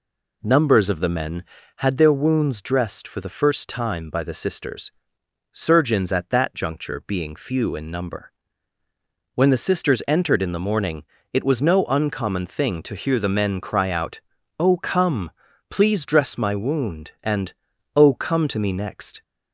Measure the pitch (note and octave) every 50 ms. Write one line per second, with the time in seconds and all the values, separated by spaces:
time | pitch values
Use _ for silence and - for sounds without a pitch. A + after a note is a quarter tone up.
0 | _ _ _ _ _ _ _ _ - G#2+ B2 D3 D#3+ C#3 C3+ A2+ G2 F2+ F#2+ D2+
1 | F2 F2 F2 E2 D#2 D#2 E2 F2 F2+ _ - - - _ _ - - C3+ C3 B2+
2 | D#3 D#3 D3 C3+ C#3+ D#3+ D#3+ D#3 D3+ C#3+ B2 G#2+ _ - C3 C3+ A#2+ G#2 - -
3 | - - - G2+ F2+ F2+ - - D3 D3 D3 - - - - B2 A#2+ A2+ F#2+ E2+
4 | D#2+ D#2 - E2+ D#2+ D#2+ D#2+ - - G2 - - - - - - - - _ _
5 | _ _ _ _ _ _ _ _ _ _ _ - - - E3 E3+ D3 A2+ A2+ G2
6 | F#2 F2 F#2+ F2+ - _ - B2 C3 - _ - G2 E2 E2 - - - B1+ C#2+
7 | _ - G#2 F2+ D#2+ D2+ D2+ - - - B2+ C3 A#2 F2 D#2 D2+ D#2 D#2+ E2+ F2
8 | F2+ E2+ - - - - _ _ _ _ _ _ _ _ _ _ _ _ _ _
9 | _ _ _ _ _ _ _ - C3 C#3+ C3+ B2 - - F#3 - - - C3 A2+
10 | - - D3+ F3 F3+ - C3 F2 F#2+ F2+ F2 E2+ F2+ G2+ G#2+ A2 G2+ F2 D#2+ D2+
11 | - _ _ _ _ _ - B2+ - C3+ C3 A2+ C#3 D#3+ F3+ G3 - - C3 C#3+
12 | D3+ D3 - - B2+ G#2 F#2+ F2+ F2+ - - - D3 B2 F2+ E2 - - G#2+ F#2
13 | - C3+ C3+ A#2 G2 G2 G2 G#2 G#2 G2+ G2 F#2 - - - G2+ F#2+ F#2+ F2+ E2+
14 | E2 - - - _ _ _ _ _ _ _ - E3 F#3 F#3 F3 - - - F3+
15 | F#3 F3+ D3 G#2+ F2+ D#2+ _ _ _ _ _ _ _ _ - - G#3 G#3+ G#3+ F3
16 | - - D#3 D3+ C#3 - - - A2+ G2+ G2+ G2+ G2+ C3 D#3+ D#3 C3 G2+ E2 D#2
17 | D#2 - _ _ _ A2 G#2+ G2+ F#2+ - _ _ _ _ _ _ _ _ _ D3
18 | D3+ D3 C3 _ - - E3 E3 D#3+ C#3 - A2+ G#2 G2+ F#2 F#2 G#2 G#2 - -
19 | - - - - _ _ _ _ _ _